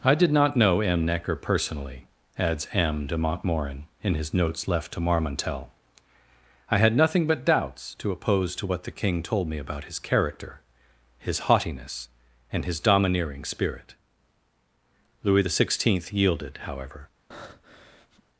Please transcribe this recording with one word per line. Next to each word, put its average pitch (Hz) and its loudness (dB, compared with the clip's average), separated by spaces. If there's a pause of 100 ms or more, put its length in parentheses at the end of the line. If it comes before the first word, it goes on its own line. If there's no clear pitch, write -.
"I 135 6
did 156 4
not 147 4
know 101 6
M. 87 2
Necker 85 0
personally," 71 -4 (280)
adds 82 -2
M. 78 0
de 76 -4
Montmorin 78 -2 (160)
in 95 0
his 78 -4
notes 85 0
left 85 -2
to - -6
Marmontel; 78 -2 (1000)
"I 104 2
had 110 6
nothing 156 4
but 143 -2
doubts 120 -2
to 104 -4
oppose 92 0
to - -6
what 90 -2
the - -8
king 87 -2
told 92 -2
me 78 -4
about 73 -8
his - -12
character, - -2 (560)
his - -6
haughtiness, - -2 (440)
and 82 -2
his 85 -4
domineering 90 2
spirit." - -6 (1300)
Louis 98 4
the 95 0
Sixteenth. 104 0
yielded, 85 0
however. 69 -10 (1300)